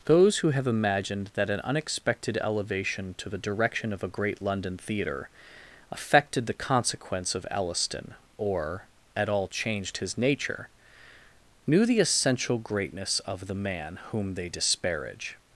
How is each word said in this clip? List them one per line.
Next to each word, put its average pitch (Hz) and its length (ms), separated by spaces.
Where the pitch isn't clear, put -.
Those 180 320
who 165 120
have 135 180
imagined 101 680
that 101 140
an 101 140
unexpected - 800
elevation 98 720
to - 120
the 101 80
direction 107 560
of 98 100
a 98 40
great 101 340
London 98 360
Theatre, 92 520
affected - 560
the - 60
consequence - 800
of 92 160
Elliston, - 640
or 92 480
at 104 140
all 101 180
changed 104 500
his - 200
nature, - 520
knew 180 180
the 233 140
essential 131 580
greatness 98 680
of 95 200
the 98 80
man 92 440
whom 98 220
they 90 160
disparage. 76 880